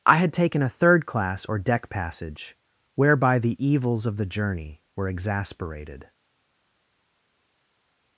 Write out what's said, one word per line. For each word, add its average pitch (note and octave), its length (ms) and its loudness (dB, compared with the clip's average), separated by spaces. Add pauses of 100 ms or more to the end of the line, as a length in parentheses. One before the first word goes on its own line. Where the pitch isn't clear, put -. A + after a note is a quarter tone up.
I C#3+ 100 8
had E3 180 2
taken D#3+ 300 2
a B2+ 60 0
third E3+ 360 4
class F#2+ 400 -2
or G#2+ 140 -4
deck A#2 320 -2
passage, E2 680 -8 (380)
whereby C3 460 4
the A#2 240 -2
evils B2 420 0
of G#2 100 -4
the G#2+ 100 -2
journey F2+ 540 -6 (140)
were G2 140 -4
exasperated. F2+ 1000 -6 (2000)